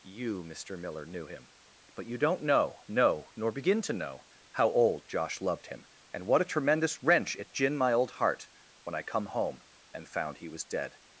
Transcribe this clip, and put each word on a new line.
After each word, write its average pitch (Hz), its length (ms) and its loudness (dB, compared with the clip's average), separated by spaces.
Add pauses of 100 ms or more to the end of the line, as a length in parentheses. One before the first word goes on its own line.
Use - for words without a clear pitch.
You, 101 400 -6
Mister 82 340 -10
Miller, 80 280 -8
knew 85 220 -10
him, 67 240 -14 (420)
but 95 140 -10
you 120 100 -6
don't 143 240 0
know, 123 460 2
no, 104 480 4
nor 110 160 0
begin 160 320 0
to 143 100 -4
know, 76 320 -6 (280)
how 117 140 4
old 110 400 4
Josh 80 320 -2
loved 90 280 -2
him, - 180 -14 (260)
and 90 140 -8
what 127 160 4
a 175 100 -2
tremendous 156 520 0
wrench 139 320 4
it 98 180 -10
gin 139 240 2
my 127 160 4
old 120 240 2
heart 90 320 0 (320)
when 87 140 -8
I 78 80 -4
come 104 240 -2
home 87 340 -2 (320)
and 80 160 -12
found 78 300 -6
he 85 100 -10
was 80 160 -8
dead. 73 320 -6 (220)